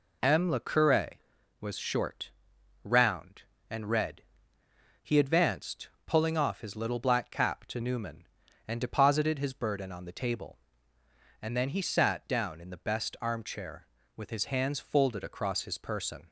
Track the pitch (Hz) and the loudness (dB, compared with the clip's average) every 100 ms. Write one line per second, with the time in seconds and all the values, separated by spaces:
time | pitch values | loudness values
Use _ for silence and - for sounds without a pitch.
0 | _ _ 131 160 180 131 - 156 156 120 | _ _ 2 4 4 0 2 2 6 4
1 | 80 - _ _ _ _ 104 - - 123 | 2 -10 _ _ _ _ -8 -6 -2 -2
2 | 90 - - _ _ _ _ _ 101 120 | -2 -6 -16 _ _ _ _ _ 4 4
3 | 117 90 87 - _ _ _ 113 107 113 | 6 0 -10 -20 _ _ _ -6 0 0
4 | 87 - _ _ _ _ _ _ _ _ | 0 -6 _ _ _ _ _ _ _ _
5 | - 147 139 165 151 95 - - - _ | 2 4 4 4 2 0 -8 -12 -16 _
6 | - 160 160 160 135 98 107 104 113 120 | 2 2 4 2 0 -2 -10 -4 -4 0
7 | 127 123 - - 117 - - 123 120 123 | 2 2 0 0 0 0 -8 -6 -4 -4
8 | 92 78 - _ _ _ - 117 123 - | -6 -10 -20 _ _ _ -8 -4 -2 6
9 | 139 143 151 151 139 123 113 101 95 90 | 6 6 0 -2 -4 -2 -4 -2 -6 -8
10 | 90 - 123 113 - - _ _ _ _ | -10 -6 -4 -4 -8 -14 _ _ _ _
11 | _ _ _ _ 110 120 135 170 - - | _ _ _ _ -4 -2 -2 -2 -2 2
12 | 120 90 - 123 101 80 90 90 - 110 | 2 2 -4 -2 -2 -6 -12 -8 -4 -4
13 | - - 117 117 110 - 87 71 _ _ | -4 -6 -4 -4 -6 -8 -8 -12 _ _
14 | _ - 107 113 - 131 135 143 - 143 | _ -12 -8 -6 -4 -2 -2 -4 0 2
15 | 135 107 85 - 101 95 - - - 104 | 2 0 -8 -4 -4 -4 -8 -10 -6 -6
16 | - 76 78 | -6 -10 -14